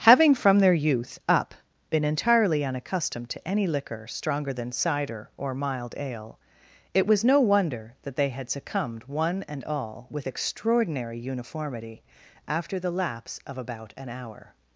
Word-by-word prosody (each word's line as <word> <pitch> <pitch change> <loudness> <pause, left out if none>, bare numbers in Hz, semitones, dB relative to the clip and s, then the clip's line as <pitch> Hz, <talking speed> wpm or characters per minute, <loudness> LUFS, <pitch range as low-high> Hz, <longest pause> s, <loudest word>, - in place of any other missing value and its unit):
Having 280 +6 +11
from 200 -6 +5
their 190 -2 +7
youth 145 -7 0
up - - +4 0.4
been 155 -1 +2
entirely 155 0 +4
unaccustomed 130 -2 -3
to - - -7
any 200 +1 +1
liquor 125 -8 -4
stronger 145 +2 -2
than 125 -2 -5
cider 140 -4 -1
or 135 -1 -3
mild 130 -3 -4
ale, 115 -6 -7 0.5
it 190 - +4
was 210 0 +4
no 270 +4 +7
wonder 170 - +2
that 140 -2 -8
they 140 0 +2
had 130 -1 -8
succumbed, 115 -3 -3
one 160 +8 -2
and 145 -2 -7
all, 125 -5 -5
with 145 -3 -5
extraordinary 145 - 0
uniformity, 125 -2 -6 0.4
after 170 +4 -2
the 180 0 -2
lapse 170 -11 -4
of 135 - -8
about 115 -4 -8
an 135 -2 -9
hour. 120 -3 -10
140 Hz, 155 wpm, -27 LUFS, 120-175 Hz, 0.5 s, Having